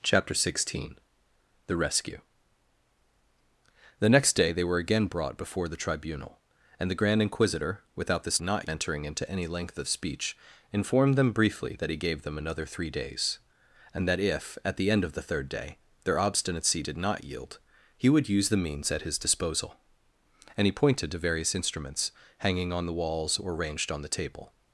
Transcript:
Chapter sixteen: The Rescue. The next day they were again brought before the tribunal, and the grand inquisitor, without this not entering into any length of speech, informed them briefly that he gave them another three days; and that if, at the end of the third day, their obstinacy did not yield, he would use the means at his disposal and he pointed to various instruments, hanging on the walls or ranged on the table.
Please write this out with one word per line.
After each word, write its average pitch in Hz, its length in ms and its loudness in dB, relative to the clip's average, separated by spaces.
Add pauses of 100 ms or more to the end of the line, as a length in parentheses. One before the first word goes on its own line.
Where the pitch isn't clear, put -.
Chapter - 300 2
sixteen: - 600 -2 (720)
The 95 100 -2
Rescue. - 440 -2 (1800)
The 107 100 6
next 139 240 6
day 85 180 4
they 85 120 0
were 87 160 0
again 107 260 2
brought 80 320 -4
before - 300 -4
the 80 100 -8
tribunal, 76 640 -6 (400)
and 92 100 -2
the 92 60 0
grand 107 260 4
inquisitor, 98 640 2 (120)
without 85 280 -2
this - 180 0
not 92 280 -2
entering 80 340 -4
into 73 260 -6
any 92 160 -2
length 85 320 -6
of 71 100 -6
speech, - 460 -4 (380)
informed 131 440 4
them 131 160 4
briefly - 480 2
that 78 100 -2
he 78 80 -2
gave 80 240 -2
them 76 160 -6
another 80 260 -4
three 80 260 -6
days; - 500 -4 (540)
and 90 140 0
that 90 100 2
if, 92 460 0
at 95 140 -2
the 98 120 2
end 107 140 4
of 76 80 -4
the - 100 -6
third 69 280 -4
day, 78 260 -6 (300)
their 82 120 2
obstinacy 87 640 0
did 76 180 -6
not 92 280 -2
yield, 62 320 -10 (400)
he 123 100 2
would 143 220 6
use 101 200 4
the 107 80 4
means 76 340 -2
at 78 100 0
his 78 160 -4
disposal - 580 -2 (840)
and 104 80 4
he 98 60 6
pointed 127 400 2
to 87 60 -6
various 82 360 0
instruments, 76 600 -4 (240)
hanging 90 340 0
on 87 140 -2
the 85 80 -4
walls 80 460 -2
or 87 160 -4
ranged 78 360 -4
on 76 120 -4
the 73 60 -10
table. - 440 -6 (220)